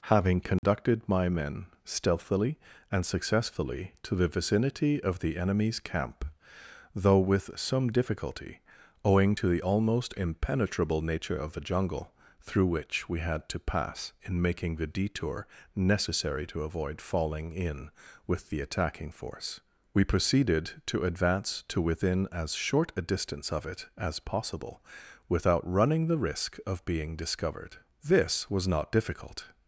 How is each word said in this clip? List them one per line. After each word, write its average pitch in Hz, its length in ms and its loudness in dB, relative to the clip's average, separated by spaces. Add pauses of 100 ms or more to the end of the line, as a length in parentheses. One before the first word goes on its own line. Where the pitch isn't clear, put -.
Having 92 360 4
conducted 107 680 2
my 92 220 2
men 85 380 -4 (180)
stealthily 98 720 0 (320)
and 92 140 0
successfully 87 880 -2 (100)
to - 120 -2
the 90 120 4
vicinity 127 760 0
of 90 180 -2
the 78 180 -2
enemy's 104 420 0
camp, - 460 -6 (720)
though 98 240 6
with 95 380 2
some 131 340 0
difficulty, - 680 -2 (440)
owing 98 300 8
to 101 160 2
the 87 120 4
almost 110 560 0
impenetrable 85 840 0
nature 80 340 -2
of 76 160 -6
the - 80 -8
jungle 87 520 -2 (280)
through 95 260 2
which - 420 -2
we 85 100 -2
had 82 300 -4
to 76 100 -6
pass - 540 -4 (100)
in 87 180 -2
making 87 360 0
the 80 100 -2
detour 78 600 -6 (260)
necessary 92 720 0
to 80 160 -6
avoid 78 380 -6
falling 80 520 -2
in 76 380 -6 (360)
with - 240 -4
the 76 100 -4
attacking 78 500 -2
force, - 500 -12 (320)
we 98 120 4
proceeded 95 800 2
to - 180 -2
advance 90 600 0
to - 140 0
within 92 500 2
as 82 240 -4
short - 400 0
a 90 80 -4
distance - 480 -4
of 76 160 -4
it - 200 -12 (100)
as 82 240 -4
possible - 600 -6 (480)
without 87 400 2
running 143 380 4
the 165 120 0
risk 80 460 -4
of 95 200 -4
being 80 320 -2
discovered. - 640 -6 (240)
This 143 460 2
was 95 200 0
not 78 240 0
difficult - 560 -2 (180)